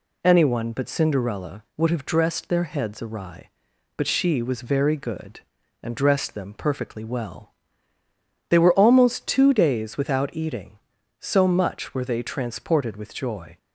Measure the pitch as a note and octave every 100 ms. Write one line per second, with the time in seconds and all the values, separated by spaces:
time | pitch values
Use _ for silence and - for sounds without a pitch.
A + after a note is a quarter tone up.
0 | _ _ F3+ F3+ D3 A#2+ A2+ A2+ B2+ -
1 | D#3+ C#3+ A#2+ G2+ F2+ G2+ _ - D#3+ E3
2 | - D#3+ E3 - - F3 E3+ D3+ A2 G#2
3 | A2+ A2 F2+ F2 - _ _ _ _ -
4 | C#3+ - F3 C#3 A#2 B2+ A#2 C#3 C#3+ D3+
5 | B2 G#2 G2+ - _ _ _ _ A#2+ A#2
6 | C#3+ C#3 - G#2 F#2+ G#2+ D3+ C#3 - -
7 | A2 B2 G#2 - G#2 _ _ _ _ _
8 | _ _ _ _ _ E3+ E3+ F#3+ G#3+ B3+
9 | B3 - - - C#4 A3+ D#3+ A#2 A2 -
10 | C#3 C3+ C#3 D#3+ D#3+ A#2+ F2 - _ _
11 | _ _ - G3+ F#3 F3+ F3 - - C3
12 | B2 A#2 B2 - A#2+ - - D#3+ B2 G#2
13 | G#2 - B2+ G2+ E2 E2 _